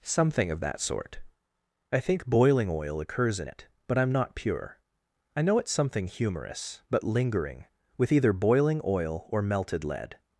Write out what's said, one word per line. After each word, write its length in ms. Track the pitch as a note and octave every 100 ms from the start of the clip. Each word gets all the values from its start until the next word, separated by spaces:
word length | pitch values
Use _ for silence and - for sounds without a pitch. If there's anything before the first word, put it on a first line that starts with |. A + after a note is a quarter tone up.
Something 500 | - - D#3+ C#3+ F2+
of 80 | D#2+
that 220 | D2+ -
sort. 380 | - A#1 - - - _ _ _ _ _ _
I 80 | C3
think 260 | - F3+
boiling 440 | B2+ A#2 B2+ C3+ G2+
oil 300 | D#2 D2+ D#2
occurs 400 | D2+ - A#2+ G2+
in 100 |
it, 240 | C#2 - - _ -
but 100 | B2+
I'm 140 | B2+
not 240 | C3 - -
pure. 440 | A2 F2 - - _ _ _ _ _ -
I 60 |
know 160 | E3+ A3
it's 140 | -
something 360 | - C#3 G#2+ F#2
humorous, 720 | - A2+ E2+ G#1+ - - - _
but 140 | A#2
lingering, 600 | - A2+ B2+ G#2 D2 B1+ - _ _ -
with 140 | B2
either 220 | D3 B2+
boiling 480 | F#2+ G#2 B2+ D3 D#3
oil 420 | - F#2+ D#2+ D#2+ -
or 120 | G#2+
melted 420 | G2+ G2+ F2+ E2+
lead. 340 | D2 B1+ A1+ - _